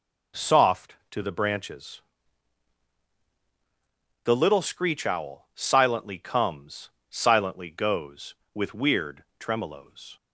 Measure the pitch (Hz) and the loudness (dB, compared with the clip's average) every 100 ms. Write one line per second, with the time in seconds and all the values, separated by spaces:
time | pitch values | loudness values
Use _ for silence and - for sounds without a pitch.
0 | _ _ _ - - 156 107 92 - - | _ _ _ -10 2 6 6 2 -8 -20
1 | _ 110 101 87 104 104 - 71 - - | _ -6 -6 -2 -2 -2 -6 -16 -16 -20
2 | _ _ _ _ _ _ _ _ _ _ | _ _ _ _ _ _ _ _ _ _
3 | _ _ _ _ _ _ _ _ _ _ | _ _ _ _ _ _ _ _ _ _
4 | _ _ - 123 170 202 - - 175 151 | _ _ 0 4 4 4 0 -4 -4 -2
5 | 104 87 73 69 _ - - 135 131 117 | -2 -4 -6 -14 _ -10 2 4 4 2
6 | 104 92 - 127 104 76 71 - - _ | -6 -12 -4 0 0 -4 -16 -20 -20 _
7 | _ - 120 110 95 - 87 78 107 95 | _ 0 4 4 2 -6 -14 -4 -2 -2
8 | 73 73 - - _ 104 98 107 143 110 | -4 -16 -18 -20 _ -6 -6 -2 0 0
9 | 76 71 _ _ - - 85 71 - - | -2 -12 _ _ -6 -4 -4 -12 -18 -20
10 | - - _ | -20 -20 _